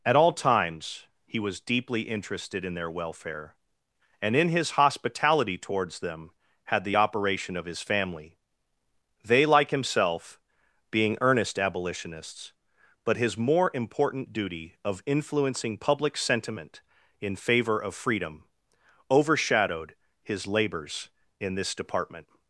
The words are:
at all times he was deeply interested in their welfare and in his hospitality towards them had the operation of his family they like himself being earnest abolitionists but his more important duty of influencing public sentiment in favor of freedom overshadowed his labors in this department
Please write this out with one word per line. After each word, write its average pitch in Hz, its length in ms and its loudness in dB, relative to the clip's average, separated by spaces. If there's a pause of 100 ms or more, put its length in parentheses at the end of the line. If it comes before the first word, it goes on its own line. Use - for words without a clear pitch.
at 123 120 2
all 160 180 6
times 90 680 0 (220)
he - 140 -4
was 101 200 -4
deeply 120 420 -2
interested 101 640 -6
in 90 80 -4
their 85 160 -4
welfare 82 640 -8 (640)
and 107 160 0
in 170 140 4
his 165 220 0
hospitality 143 880 2
towards 92 420 -4
them 82 320 -8 (340)
had 104 180 0
the 101 140 2
operation 101 600 0
of 85 100 -6
his 85 160 -10
family 90 560 -4 (880)
they 120 200 6
like 147 280 6
himself 104 720 -2 (520)
being 110 300 2
earnest 127 360 2
abolitionists 87 920 -6 (540)
but 110 100 2
his 110 220 0
more 156 360 2
important 131 600 -2
duty 87 500 -6
of 98 220 -4
influencing 139 720 -2
public 147 400 0
sentiment 110 640 -4 (380)
in 98 160 -4
favor 113 440 2
of 104 160 -6
freedom 87 480 -4 (680)
overshadowed 117 840 2 (260)
his 98 240 -6
labors 98 640 -2 (300)
in 95 140 -4
this 95 220 -4
department 85 500 -6 (240)